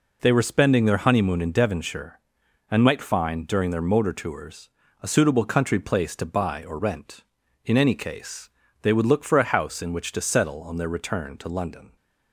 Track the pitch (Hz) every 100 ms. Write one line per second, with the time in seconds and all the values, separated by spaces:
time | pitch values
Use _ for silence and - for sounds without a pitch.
0 | _ _ 123 120 110 - 143 127 110 101
1 | 131 123 95 90 85 85 120 87 - 73
2 | 73 - _ _ _ _ _ 107 123 143
3 | - 98 82 82 82 101 90 85 85 107
4 | 101 80 85 71 78 - - _ _ _
5 | 101 - 151 127 104 143 131 101 - 104
6 | 82 - 80 98 92 73 78 78 104 78
7 | - - _ _ _ _ - 120 143 -
8 | - 73 - - - _ _ _ 107 113
9 | 113 147 - 147 123 101 78 - 87 85
10 | - 87 - 123 82 73 82 85 82 85
11 | - 87 71 71 85 87 87 - - _
12 | _ _ _